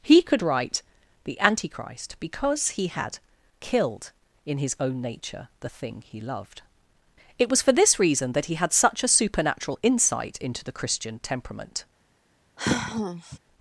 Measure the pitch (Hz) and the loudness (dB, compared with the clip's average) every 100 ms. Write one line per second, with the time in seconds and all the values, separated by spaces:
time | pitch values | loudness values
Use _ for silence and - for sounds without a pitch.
0 | - 330 - 269 170 131 127 - _ _ | 8 8 8 0 2 0 -2 -8 _ _
1 | _ _ - 131 202 220 165 - 113 123 | _ _ -12 2 2 2 -4 -10 -12 -14
2 | - - 165 - 277 294 - - 185 - | -16 -12 -12 -4 -2 0 -2 -2 -4 -4
3 | - - _ _ _ _ - 247 143 101 | -8 -10 _ _ _ _ -2 0 0 -4
4 | - _ _ _ - 139 139 - 135 131 | -16 _ _ _ -6 -4 -2 -2 -2 -2
5 | 123 - - - - _ 120 - 117 110 | -6 -8 -12 -12 -16 _ -14 -10 -12 -12
6 | - 110 113 117 101 - _ _ _ _ | -14 -12 -8 -10 -10 -20 _ _ _ _
7 | _ _ _ - 240 262 - 262 415 - | _ _ _ 0 4 6 6 6 4 6
8 | 180 139 127 123 147 160 170 - 240 - | 4 4 0 -2 -2 -2 0 4 2 2
9 | 247 - 214 - 151 - - 135 226 247 | 2 4 4 0 0 -2 -6 0 2 4
10 | - 117 113 - 131 120 - - 127 - | 2 0 -6 -8 -8 -8 -10 -8 -4 -4
11 | 113 110 - 127 - 104 - - - _ | -6 -10 -6 -6 -6 -12 -10 -12 -14 _
12 | _ _ _ _ _ - - 240 - 226 | _ _ _ _ _ -6 -2 -2 -2 -6
13 | 196 175 - - _ _ | -6 -8 -14 -20 _ _